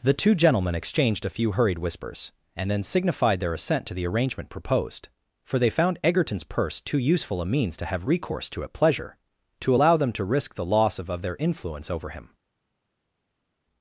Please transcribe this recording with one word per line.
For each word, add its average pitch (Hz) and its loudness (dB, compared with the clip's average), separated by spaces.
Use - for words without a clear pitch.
The 135 4
two 214 4
gentlemen 127 4
exchanged 107 0
a 95 -4
few 113 0
hurried 95 2
whispers, 82 -6
and 95 -2
then 104 0
signified 127 2
their 87 0
assent 135 0
to - -6
the 87 -2
arrangement 110 -2
proposed; - -4
for - -2
they 120 4
found 170 0
Egerton's 170 0
purse - -2
too - -2
useful 127 0
a 85 -2
means 107 0
to - -6
have 90 -4
recourse 147 -2
to - -6
at - -12
pleasure, - 0
to 131 2
allow 151 6
them 135 0
to 107 -4
risk 123 -2
the 90 -4
loss 107 2
of 90 -10
of 90 -4
their 90 -4
influence 92 -4
over 78 -4
him. 71 -14